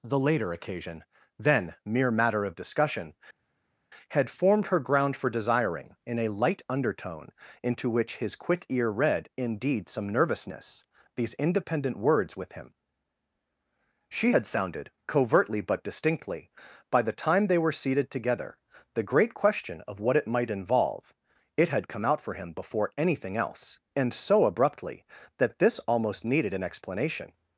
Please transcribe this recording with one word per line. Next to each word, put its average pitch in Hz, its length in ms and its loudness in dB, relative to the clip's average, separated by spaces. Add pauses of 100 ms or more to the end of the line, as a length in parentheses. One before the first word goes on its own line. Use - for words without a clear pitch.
The 127 140 0
later 135 340 2
occasion, 85 540 -8 (320)
then 107 380 2 (100)
mere 123 240 2
matter 110 340 2
of 95 120 -4
discussion, 95 580 -2 (960)
had 135 200 2
formed 202 380 4
her 180 100 2
ground 139 380 2
for 131 120 -2
desiring 110 680 0 (100)
in 117 140 -2
a 113 80 0
light 110 420 0
undertone 98 600 -4 (340)
into 120 260 0
which 113 280 0
his 104 180 -4
quick 175 320 -4
ear 120 220 0
read 104 460 0
indeed 117 520 -2
some 101 200 -6
nervousness 113 760 -2 (320)
these 117 180 -2
independent 156 640 -2
words 110 380 0
with 95 160 -10
him: 69 220 -16 (1300)
she - 260 2
had 127 140 4
sounded, 87 460 -4 (160)
covertly 123 540 4
but 98 240 -2
distinctly, 101 680 -4 (400)
by 123 120 4
the 107 100 -2
time 190 340 2
they 175 120 4
were 160 120 2
seated 139 400 0
together, 120 480 -4 (360)
the 107 140 -2
great 190 240 4
question 95 540 0
of 101 140 -10
what 123 160 2
it - 100 0
might 120 240 0
involve. 95 640 0 (400)
It 160 140 4
had 113 180 -2
come 104 160 -6
out 139 160 2
for 104 140 -8
him 90 180 -8
before 104 460 -2
anything 139 400 -2
else, - 420 -6 (160)
and 127 180 2
so 202 300 4
abruptly 107 640 0 (320)
that 120 220 2
this 214 280 4
almost 110 380 0
needed 120 280 0
an 95 120 -2
explanation. 98 680 -6 (260)